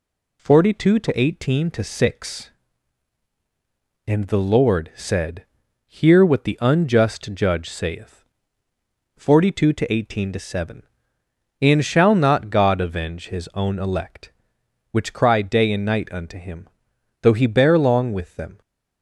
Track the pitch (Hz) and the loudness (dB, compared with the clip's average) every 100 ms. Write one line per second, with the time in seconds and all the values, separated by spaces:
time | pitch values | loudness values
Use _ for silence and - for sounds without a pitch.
0 | _ _ _ _ - 151 190 208 190 220 | _ _ _ _ 4 4 4 0 0 0
1 | - - 135 - - 131 165 - 101 - | 0 -2 -2 -2 -4 -2 -2 -6 -10 -2
2 | 120 - - - - _ _ _ _ _ | -2 -2 -16 -16 -18 _ _ _ _ _
3 | _ _ _ _ _ _ _ _ _ _ | _ _ _ _ _ _ _ _ _ _
4 | - 104 98 104 95 110 135 90 80 - | -4 -4 0 -2 2 2 4 0 -4 -16
5 | - 95 80 85 _ _ _ _ _ - | -4 -4 -4 -10 _ _ _ _ _ -2
6 | 156 175 190 131 - 98 120 160 151 113 | 4 6 6 2 -2 -2 0 0 2 2
7 | 110 - - 98 98 85 82 - 85 85 | 2 -2 -14 -2 -2 -2 -6 -8 -8 -8
8 | - _ _ _ _ _ _ _ _ _ | -16 _ _ _ _ _ _ _ _ _
9 | _ _ - 151 190 - 151 151 - 110 | _ _ 2 4 4 0 -2 0 -2 -4
10 | 107 - 98 95 - 92 82 90 _ _ | -4 -6 -6 -8 -8 -8 -8 -12 _ _
11 | _ _ _ _ _ _ 139 147 139 165 | _ _ _ _ _ _ 2 2 0 2
12 | 190 214 139 143 107 104 98 92 90 85 | 4 4 2 0 -2 0 2 0 -4 -4
13 | 82 85 - 90 82 98 98 98 95 90 | -8 -10 -10 -12 -10 -6 -4 -4 -4 -6
14 | - - - _ _ _ _ _ _ 113 | -8 -18 -20 _ _ _ _ _ _ -6
15 | - - 123 113 101 113 110 104 101 110 | -6 0 2 2 0 0 0 0 -2 -4
16 | - 90 82 95 90 82 95 _ _ _ | -6 -10 -12 -14 -14 -14 -18 _ _ _
17 | _ _ 117 107 123 110 139 170 135 123 | _ _ 2 2 0 2 4 4 4 0
18 | 127 98 87 - 85 92 _ _ _ _ | 0 -6 -8 -14 -14 -16 _ _ _ _